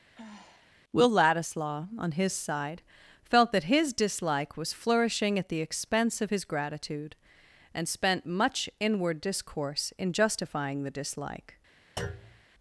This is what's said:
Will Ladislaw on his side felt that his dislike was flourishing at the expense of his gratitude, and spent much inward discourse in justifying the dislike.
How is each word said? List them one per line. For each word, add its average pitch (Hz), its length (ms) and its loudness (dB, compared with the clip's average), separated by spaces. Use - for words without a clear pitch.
Will 247 180 8
Ladislaw 160 760 2
on 170 140 -2
his 185 200 2
side 151 500 -6
felt 240 320 6
that 185 120 2
his 277 300 2
dislike 156 640 -2
was 160 160 -6
flourishing 226 680 2
at 175 100 -6
the 160 120 -2
expense 220 600 -2
of 170 100 -2
his 202 160 -2
gratitude, 151 680 -6
and 165 140 -4
spent - 380 0
much 196 440 -2
inward 180 420 0
discourse - 760 -6
in 185 160 -2
justifying 143 680 -2
the 139 80 -6
dislike. - 680 -10